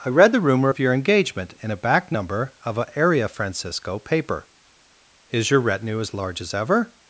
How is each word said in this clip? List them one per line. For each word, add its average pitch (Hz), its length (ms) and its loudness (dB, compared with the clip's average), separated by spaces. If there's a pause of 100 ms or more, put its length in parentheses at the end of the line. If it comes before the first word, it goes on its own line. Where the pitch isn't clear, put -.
"I 131 60 -4
read 185 240 6
the 226 80 2
rumor 135 300 4
of 135 120 2
your 131 140 2
engagement 135 680 0
in 110 80 -6
a 107 60 -4
back 135 360 0
number 104 420 -4 (120)
of 110 100 -6
a 117 100 -2 (120)
Area 147 320 2
Francisco 95 680 -6
paper. 151 480 -4 (840)
Is 113 200 0
your 139 120 4
retinue 110 380 -2
as 110 120 -6
large 95 300 -6
as 87 100 -10
ever?" 147 420 0 (160)